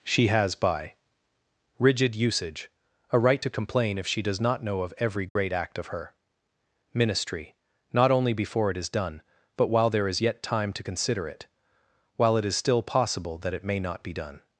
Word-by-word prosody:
She 120 Hz, -3 st, +4 dB
has 105 Hz, -4 st, +3 dB
by -, -, -1 dB, 0.8 s
rigid 130 Hz, -2 st, +4 dB
usage 110 Hz, -9 st, -1 dB, 0.4 s
a 125 Hz, -, +5 dB
right 130 Hz, +3 st, +5 dB
to 135 Hz, -, -2 dB
complain 110 Hz, -2 st, -1 dB
if 95 Hz, -, -6 dB
she 110 Hz, -, 0 dB
does 100 Hz, -2 st, -2 dB
not 120 Hz, +1 st, 0 dB
know 100 Hz, -3 st, -2 dB
of 90 Hz, -, -6 dB
every 105 Hz, -5 st, -1 dB
great 95 Hz, 0 st, -2 dB
act 90 Hz, -2 st, -4 dB
of -, -, -7 dB
her -, -, -9 dB, 0.8 s
Ministry, 115 Hz, -4 st, -1 dB, 0.4 s
not 125 Hz, +2 st, +6 dB
only 130 Hz, -2 st, +4 dB
before 105 Hz, 0 st, -1 dB
it 90 Hz, -, -3 dB
is 85 Hz, -1 st, -4 dB
done, 90 Hz, -8 st, -4 dB, 0.3 s
but -, -, +2 dB
while 115 Hz, 0 st, +4 dB
there 105 Hz, -3 st, +1 dB
is 95 Hz, +2 st, -1 dB
yet 115 Hz, -1 st, 0 dB
time 105 Hz, -4 st, -2 dB
to -, -, -8 dB
consider 90 Hz, -3 st, -2 dB
it -, -, -13 dB, 0.7 s
while 115 Hz, -1 st, +4 dB
it 110 Hz, -2 st, +1 dB
is 100 Hz, -, 0 dB
still 125 Hz, -4 st, +3 dB
possible 95 Hz, -10 st, -1 dB
that 90 Hz, +2 st, -5 dB
it 90 Hz, 0 st, -6 dB
may 100 Hz, 0 st, -2 dB
not 90 Hz, -2 st, -6 dB
be -, -, -9 dB
done. -, -, -10 dB
110 Hz, 195 wpm, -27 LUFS, 95-120 Hz, 0.8 s, not